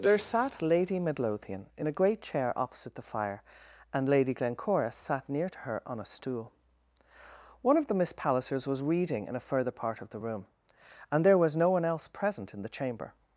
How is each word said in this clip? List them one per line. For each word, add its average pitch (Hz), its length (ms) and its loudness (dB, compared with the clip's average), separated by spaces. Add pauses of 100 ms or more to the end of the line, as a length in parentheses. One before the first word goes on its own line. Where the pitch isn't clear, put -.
There 208 160 6
sat 233 460 0
Lady 175 340 0
Midlothian 113 680 -2 (100)
in 151 80 -4
a 151 60 0
great 202 320 2
chair 127 340 -2
opposite - 380 -6
the 127 80 -12
fire, 104 400 -4 (500)
and 135 160 0
Lady 135 240 4
Glencora 123 580 0
sat - 380 -4
near 147 180 -2
to - 120 -12
her 113 260 -6
on 120 140 -8
a 101 60 -8
stool. 120 480 -8 (1080)
One 247 160 6
of 208 80 2
the - 80 -2
Miss 185 180 2
Pallisers 131 540 0
was 135 160 0
reading 156 460 0
in 113 100 -6
a 120 60 -4
further 127 320 0
part 113 280 -6
of 104 100 -12
the 110 80 -10
room, 107 280 -6 (680)
and 160 140 2
there 196 120 8
was 160 180 4
no 170 160 4
one 180 120 2
else 165 240 -2
present 190 460 -6
in 101 80 -10
the 107 80 -8
chamber. 127 460 -6 (200)